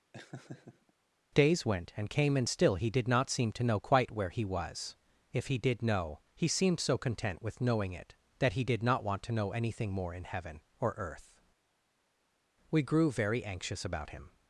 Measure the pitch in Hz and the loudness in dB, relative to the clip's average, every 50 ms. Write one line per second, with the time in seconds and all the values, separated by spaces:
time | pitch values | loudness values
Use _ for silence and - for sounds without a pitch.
0 | _ _ - 113 - - - 131 - - 131 - _ 127 - _ _ _ _ _ | _ _ -18 -18 -14 -14 -14 -14 -12 -14 -16 -14 _ -20 -20 _ _ _ _ _
1 | _ _ _ _ _ _ _ 151 143 151 175 165 - 117 101 87 85 - - - | _ _ _ _ _ _ _ 6 6 6 4 2 2 0 0 0 -2 -8 -6 -6
2 | 110 - - 147 147 143 139 135 120 - - - 180 147 98 82 110 113 98 131 | -6 -2 0 2 2 4 2 2 0 0 2 4 4 4 4 4 0 0 0 0
3 | 110 120 123 123 135 - - - 123 110 - - 120 120 110 98 - - 139 131 | 2 2 2 2 2 0 0 0 0 -2 0 0 0 2 2 0 2 4 4 4
4 | 120 - - 107 98 87 - 123 110 95 92 87 82 - - - - - - _ | 4 2 -2 -2 -2 -2 -2 -4 -2 -2 -2 -2 -4 -4 -8 -10 -12 -12 -14 _
5 | _ _ _ _ _ _ - 127 - - 135 117 - 131 123 - 117 113 104 95 | _ _ _ _ _ _ -6 -4 -2 -2 -4 0 2 0 0 2 0 0 0 0
6 | 85 78 73 - _ _ _ - 175 151 - - 190 190 175 - - - 139 113 | 0 -4 -8 -12 _ _ _ -2 0 0 2 2 2 2 2 2 2 0 0 0
7 | - 131 110 - - 107 85 - - 107 - - 127 123 117 110 101 92 90 82 | 0 -2 -2 -2 -2 -4 -4 -4 -6 -8 -4 0 0 2 2 2 0 -2 -6 -10
8 | - - - _ _ _ _ _ 135 127 92 135 123 123 123 101 110 123 131 - | -12 -16 -20 _ _ _ _ _ 0 0 2 0 0 0 0 2 4 2 2 2
9 | - 104 98 95 - - 117 110 104 98 107 117 117 113 107 - 117 101 95 98 | 0 -2 -4 -4 -2 -2 0 0 0 0 -2 -2 -2 -2 -2 -4 -4 -2 -2 -2
10 | 90 85 87 90 87 - - 92 82 82 76 76 _ _ _ _ 131 110 - - | -4 -4 -6 -8 -10 -6 -6 -6 -6 -8 -14 -14 _ _ _ _ -4 -2 -2 -2
11 | 98 82 82 - - - - _ _ _ _ _ _ _ _ _ _ _ _ _ | -8 -8 -8 -12 -18 -20 -20 _ _ _ _ _ _ _ _ _ _ _ _ _
12 | _ _ _ _ _ _ _ _ _ _ _ _ _ _ 160 160 135 - 147 160 | _ _ _ _ _ _ _ _ _ _ _ _ _ _ 0 0 2 4 4 4
13 | 165 156 113 - 107 101 113 127 107 104 95 90 - - 104 - - 95 85 78 | 4 4 2 2 0 0 0 -2 -2 -4 -8 -8 -6 -8 -6 -6 -4 -4 -4 -4
14 | 73 - - - - - _ _ _ | -6 -8 -12 -14 -16 -18 _ _ _